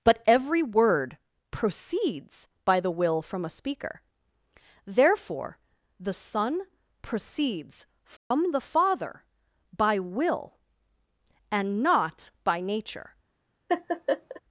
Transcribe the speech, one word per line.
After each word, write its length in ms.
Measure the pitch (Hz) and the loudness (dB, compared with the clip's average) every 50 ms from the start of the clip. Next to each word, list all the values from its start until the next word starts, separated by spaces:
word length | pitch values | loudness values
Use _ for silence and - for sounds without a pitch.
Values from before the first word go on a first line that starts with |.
| _ | _
But 200 | 226 226 226 - | 4 4 4 6
every 380 | 220 233 262 262 285 330 330 330 | 6 6 6 4 2 0 0 0
word 540 | 240 208 220 226 226 180 147 131 127 - _ _ _ _ _ _ _ | 2 2 4 4 6 4 2 0 -4 -8 _ _ _ _ _ _ _
proceeds 960 | - - - 208 - - - - 339 392 466 302 180 143 - _ - - - _ _ _ _ | -6 -2 -2 -2 -2 -4 -6 -4 -2 -2 0 -2 -2 -4 -10 _ -10 -10 -10 _ _ _ _
by 140 | - 185 185 | 2 2 2
the 120 | 175 185 | 2 -2
will 300 | 170 170 175 170 160 160 | 0 0 0 2 2 0
from 240 | 156 - - 185 175 | -4 -6 -8 -6 -6
a 40 | - | -6
speaker. 520 | - - _ 277 285 _ - - - - _ _ _ _ _ _ _ _ _ _ _ - _ - _ _ _ | -6 -6 _ -8 -8 _ -10 -12 -12 -14 _ _ _ _ _ _ _ _ _ _ _ -20 _ -20 _ _ _
Therefore 720 | 196 196 226 269 330 415 - - - 165 135 - - - _ _ _ _ _ _ _ _ _ | -2 4 6 6 6 4 2 -2 -8 -8 -8 -8 -10 -12 _ _ _ _ _ _ _ _ _
the 140 | 180 202 185 | -6 -4 -4
Son 480 | - - - - 214 208 240 302 359 392 _ _ _ _ _ _ _ | -4 -4 -4 -2 -2 -2 0 -2 -4 -6 _ _ _ _ _ _ _
proceeds 840 | - - 247 208 - - - - 302 262 208 160 143 139 - - - _ _ _ _ | -8 -6 -4 -4 -4 -4 -2 -2 -2 -2 -2 -6 -10 -8 -8 -10 -10 _ _ _ _
from 480 | _ - - _ _ 240 294 349 370 | _ -20 -20 _ _ 0 0 2 0
the 100 | 285 269 | 0 -2
Father 640 | - - - 320 359 392 381 214 170 110 - - _ _ _ _ _ _ _ _ _ _ - | -6 0 0 2 2 2 0 -2 -4 -10 -12 -16 _ _ _ _ _ _ _ _ _ _ -2
by 240 | - 214 214 214 196 | 0 0 2 2 0
will, 580 | 185 180 180 226 320 349 247 - - - _ _ _ _ _ _ _ _ _ _ _ _ _ _ _ _ _ _ _ _ | -2 -4 -4 -2 0 0 0 -2 -4 -14 _ _ _ _ _ _ _ _ _ _ _ _ _ _ _ _ _ _ _ _
and 300 | 214 202 196 196 202 208 254 | -2 -2 -2 -2 -2 0 2
not 480 | 339 359 226 165 165 - - - - _ _ _ | 2 4 2 2 0 -4 -10 -14 -14 _ _ _
by 180 | 196 170 175 | -2 -2 0
nature. 520 | 180 196 208 220 - - - - - - _ _ _ _ _ _ _ _ _ _ _ _ 359 - - _ 339 - _ - - - _ _ - - _ _ | -2 -4 -4 -4 -6 -8 -12 -12 -14 -18 _ _ _ _ _ _ _ _ _ _ _ _ -4 -4 -2 _ -8 -6 _ -4 -4 -4 _ _ -20 -20 _ _